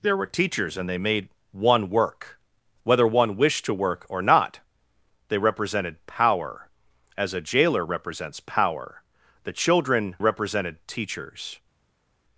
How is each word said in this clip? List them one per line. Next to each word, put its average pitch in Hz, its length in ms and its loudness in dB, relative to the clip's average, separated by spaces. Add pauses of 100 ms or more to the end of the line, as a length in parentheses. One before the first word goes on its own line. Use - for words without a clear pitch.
There 101 140 2
were 95 80 -2
teachers 95 520 -2
and 90 120 -4
they 90 80 -2
made 104 320 -2 (220)
one 107 380 2
work, - 500 0 (440)
whether 120 220 4
one 113 320 2
wished 147 280 0
to - 80 -2
work 92 360 -4
or 92 120 -4
not. 123 380 2 (720)
They 107 80 -2
represented 101 720 -2
power, 85 640 -2 (480)
as 95 160 -4
a 92 80 -4
jailer 120 440 2
represents 82 540 -8
power. 82 640 -2 (400)
The 95 100 -8
children 127 640 0
represented 98 680 -2
teachers. - 760 -10 (760)